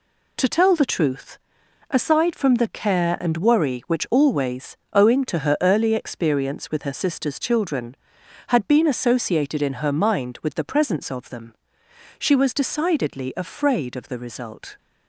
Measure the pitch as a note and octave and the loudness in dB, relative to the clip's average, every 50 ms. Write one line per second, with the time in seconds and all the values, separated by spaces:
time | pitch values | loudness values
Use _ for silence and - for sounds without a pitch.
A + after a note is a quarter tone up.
0 | _ _ _ _ _ _ _ - - - - - F#4 G4 F4+ - C#4+ - - - | _ _ _ _ _ _ _ -2 -2 0 2 4 4 4 6 4 2 0 2 0
1 | - C3+ C3 - - - - _ _ _ _ _ _ _ _ _ _ _ - B3+ | 0 0 0 -4 -12 -20 -20 _ _ _ _ _ _ _ _ _ _ _ -2 -2
2 | - - D#4 D4+ E4 F4 - - - C4+ B3 A3 A#3+ F#3 - - - G#3+ F#3+ F3+ | 2 2 2 2 2 0 -2 0 2 2 4 4 2 -2 -2 -4 -2 0 0 2
3 | F3 E3+ E3+ - - E3+ D#3+ D#3+ F3+ A3+ A#3+ G#3 D#3+ C3+ B2+ B2 - - D#3+ E3 | 2 0 -2 -2 -2 -4 -2 0 2 2 2 2 2 0 -2 -6 -4 -4 -4 -4
4 | - - A#3 C4+ D4+ C#4+ G3 D3 C3+ B2+ B2+ B2+ - - - _ _ _ - G3+ | -2 0 2 4 4 4 2 0 -2 -2 -4 -6 -10 -14 -20 _ _ _ 2 4
5 | G3+ A3+ B3 C#4 C4 - - D#3 B2+ D3+ C#3+ - F3+ F3+ G3 G#3+ A3 A3 A3 G#3 | 4 6 4 2 0 -2 -4 -2 0 0 0 2 2 2 2 2 2 0 0 -2
6 | - - - _ F3 D#3 D3 C#3 C3+ C3+ C#3+ - - - - D3 - C#3+ C3+ - | -4 -8 -6 _ -2 0 0 0 -2 -4 -6 -8 -8 -6 -6 -4 -4 -6 -6 -2
7 | - F3+ - - - D3+ C3+ - - - A#3+ A3+ G#3 D#3 D3 C3 A2 A#2+ - _ | -4 -4 -4 -4 -6 -6 -6 -6 -4 -2 0 0 0 -2 -4 -6 -6 -8 -14 _
8 | _ _ _ _ _ - - - - - - A#3+ - - D4 D4+ E4 D#4+ B3 - | _ _ _ _ _ -20 -20 -20 -4 0 0 0 4 4 4 4 4 2 0 0
9 | - B3 B3 B3 - - F3+ D#3 D3 - - C#3+ C#3+ C#3 C3+ A#2 D3+ D3 C#3 D3+ | 2 2 2 2 0 0 0 0 0 -2 -2 -2 -2 -2 -2 -2 -2 -2 0 2
10 | G3 A3+ G#3 D3 B2 B2 B2 - - D3 - - - - - D4 D4+ - F#3+ C#3+ | 0 0 0 -2 -4 -6 -10 -6 -6 -4 -4 -4 -6 -2 0 0 0 0 -2 -4
11 | - - C#3 B2+ - - - A#2 A2+ A2+ _ _ _ _ _ _ _ _ _ - | -4 -6 -8 -8 -8 -10 -12 -12 -12 -14 _ _ _ _ _ _ _ _ _ -20
12 | - - - _ - - C#4+ B3+ C4+ B3+ - - C4+ - - - D#4 F4+ F4 B3+ | -20 -20 -14 _ 0 2 4 4 4 2 2 -2 -2 -2 -2 -2 0 0 0 0
13 | E3 C#3 - C#3 C3 C3 - - E3+ - - - C#4+ C#4+ C4 F#3 C3 B2 - C3 | 0 -4 -4 -6 -6 -6 -6 -6 -8 -8 -6 -2 0 0 0 0 -2 -4 -6 -8
14 | A#2 - B2+ A#2 B2 A#2+ - - B2 A2+ A2 - - - - _ _ _ _ _ | -6 -6 -8 -6 -6 -10 -8 -10 -10 -10 -12 -14 -16 -20 -20 _ _ _ _ _
15 | _ | _